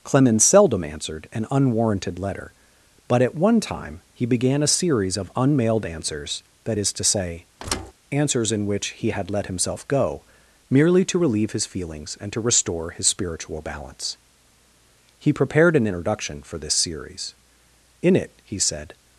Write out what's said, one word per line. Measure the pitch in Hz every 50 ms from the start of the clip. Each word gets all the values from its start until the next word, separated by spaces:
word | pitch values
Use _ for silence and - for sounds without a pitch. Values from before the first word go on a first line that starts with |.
| _
Clemens | - - 139 135 123 110 110 -
seldom | - - 196 208 165 113 95 82
answered | 73 76 76 - - 80 76 69 -
an | - 117 110 -
unwarranted | 139 139 139 131 113 110 117 110 104 92 - 95 87
letter; | 90 92 98 90 - - - _ _ _ _ _ _ _ _ _ _ _
but | _ 123 123
at | 127 120 -
one | 151 170 220 233 220
time | - - 85 73 71 76 76 90 _ _ _
he | - 127
began | 117 127 117 123 127 139 143 151
a | 143 -
series | - 185 175 143 110 95 95 92
of | 101 95 95 -
unmailed | 123 127 139 151 131 113 113 113 113 101
answers | 85 82 78 78 - 80 73 73 - - - _ _ _ _ _
that | 113 110
is | 104 98 - -
to | - 98
say, | - - 107 92 87 85 85 - _ _ _ - - - - - - _ _ _ _
answers | 139 143 151 135 - 123 113 104
in | 110 104 104
which | 101 101 98 - -
he | - - - 110
had | 95 101 95 92
let | 101 104 95
himself | - 92 90 - 92 90 90 - -
go | 139 135 113 80 71 - _ _ _ _ _ _ _ _ _ _
merely | 123 135 151 170 180 185 190
to | - -
relieve | 180 175 143 110 104 110 104
his | - 113 -
feelings | - - 95 90 82 78 76 76 - - -
and | 101 104
to | - 120
restore | 104 120 - - - - 87 82 82 85
his | - - 95
spiritual | - - - 101 87 82 78 - - 80 78
balance. | 76 78 76 73 67 67 - - - - - _ _ _ _ _ _ _ _ _ _ _ _ _ _ _ _ _ _ _ _
He | _ - 151 139
prepared | - 135 - - 151 165 175 160
an | 139 113
introduction | 107 90 87 82 107 107 - - - 76 71
for | 71 - -
this | 80 76 76 -
series. | - - 92 80 71 - - - - - - - _ _ _ _ _ _ _ _ _ _ _ _ _
In | - 175 190
it | 123 82 - _ _ _
he | - 107 92
said | - - 87 76 76 - - _ _ _ _